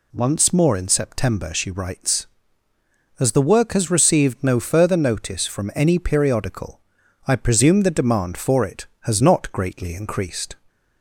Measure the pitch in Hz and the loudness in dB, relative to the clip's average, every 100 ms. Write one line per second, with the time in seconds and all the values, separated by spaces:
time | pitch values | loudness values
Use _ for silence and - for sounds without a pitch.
0 | _ 107 123 160 - 180 165 95 92 - | _ -4 -2 0 0 2 2 2 -2 -4
1 | - - 131 104 80 85 101 92 92 - | -4 -2 0 0 -4 -8 -8 -8 -8 -8
2 | - - - _ _ _ _ _ _ _ | -6 -6 -6 _ _ _ _ _ _ _
3 | _ _ 127 147 139 220 226 196 165 170 | _ _ 0 2 4 2 2 -2 0 0
4 | - 156 139 120 135 123 - 156 175 180 | 2 4 2 0 0 0 0 2 4 2
5 | 139 104 - 95 - - 101 - 151 175 | 0 -2 -6 -8 -8 -6 -8 0 2 2
6 | - 151 143 117 90 - - - _ _ | 0 0 0 0 -4 -10 -14 -14 _ _
7 | _ _ - 123 - 110 135 202 190 160 | _ _ -2 0 2 4 4 4 2 0
8 | 123 113 90 87 - 131 95 - - _ | 0 0 -2 -6 -2 0 0 -8 -20 _
9 | - 101 143 180 - - 92 - 87 87 | -4 2 4 4 -2 -6 -6 -6 -12 -10
10 | 104 - 92 - - - _ _ _ _ | -8 -6 -6 -8 -12 -14 _ _ _ _